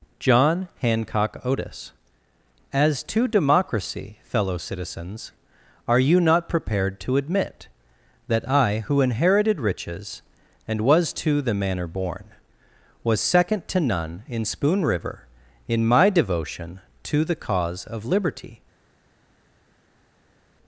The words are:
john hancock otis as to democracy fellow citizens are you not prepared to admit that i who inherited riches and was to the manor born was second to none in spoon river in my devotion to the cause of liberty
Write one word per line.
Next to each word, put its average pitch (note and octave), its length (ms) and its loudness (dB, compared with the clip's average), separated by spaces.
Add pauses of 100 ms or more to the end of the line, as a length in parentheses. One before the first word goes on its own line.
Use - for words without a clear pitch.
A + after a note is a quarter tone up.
(200)
john D3+ 460 4 (160)
hancock A2 600 0
otis - 500 -6 (760)
as C#3+ 320 0
to A#3+ 240 0
democracy C#3 880 0 (120)
fellow F#2+ 300 0
citizens F2+ 720 -8 (560)
are A#2+ 120 4
you D3 200 4
not E3+ 280 2
prepared G2 520 -2
to C3 180 -2
admit D#3 520 -4 (580)
that A2+ 200 0
i A2+ 400 2
who C#3 140 2
inherited F3 600 2
riches F#2+ 640 -4 (440)
and A2 140 -2
was D3+ 320 4
to D3 280 0
the A#2+ 140 0
manor F#2+ 320 0
born F2+ 380 -6 (800)
was A2+ 160 2
second F3+ 480 0
to F#3+ 100 0
none F2+ 500 -2
in A2+ 160 -2
spoon E3+ 400 0
river F2+ 360 -2 (480)
in A2+ 180 2
my C#3 220 6
devotion F#2 720 -2 (240)
to D3+ 180 0
the D#3+ 140 -2
cause F2+ 480 -2
of G#2+ 200 -8
liberty E3 560 -4 (2000)